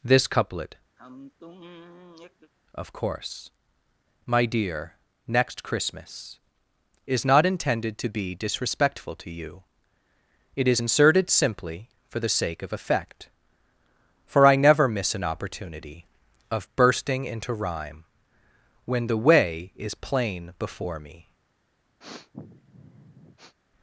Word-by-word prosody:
This 130 Hz, +2 st, +6 dB
couplet, -, -, -3 dB, 2.0 s
of -, -, -11 dB
course. -, -, -7 dB, 0.7 s
My 120 Hz, 0 st, +2 dB
dear 110 Hz, -7 st, -4 dB, 0.3 s
Next -, -, -1 dB
Christmas, -, -, -6 dB, 0.7 s
Is 130 Hz, -1 st, -1 dB
not 140 Hz, +4 st, +7 dB
intended 115 Hz, -, -2 dB
to 120 Hz, -, -4 dB
be 95 Hz, -4 st, -6 dB
Disrespectful 105 Hz, +2 st, -2 dB
to 85 Hz, -, -13 dB
you; 85 Hz, +2 st, -12 dB, 0.9 s
It 135 Hz, -2 st, 0 dB
is 125 Hz, -1 st, +4 dB
inserted 150 Hz, +10 st, +5 dB
simply 95 Hz, 0 st, +1 dB, 0.2 s
For 120 Hz, -1 st, -7 dB
the 115 Hz, -, -2 dB
sake 85 Hz, -5 st, -1 dB
of -, -, -8 dB
effect. -, -, -4 dB, 1.0 s
For 140 Hz, 0 st, +6 dB
I 140 Hz, 0 st, +9 dB
never 145 Hz, -1 st, +6 dB
miss 100 Hz, -5 st, -1 dB
an 95 Hz, -, -6 dB
opportunity 80 Hz, -1 st, -8 dB, 0.5 s
Of -, -, -4 dB
bursting 130 Hz, +1 st, +3 dB
into 115 Hz, +1 st, -6 dB
rhyme. 80 Hz, -7 st, -7 dB, 0.8 s
When 125 Hz, -1 st, -2 dB
the 115 Hz, -1 st, -1 dB
way 95 Hz, -, +4 dB
is 105 Hz, -1 st, -7 dB
plain 95 Hz, -10 st, -4 dB
before 85 Hz, -3 st, -7 dB
me. 75 Hz, +3 st, -19 dB
110 Hz, 105 wpm, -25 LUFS, 85-130 Hz, 2.0 s, I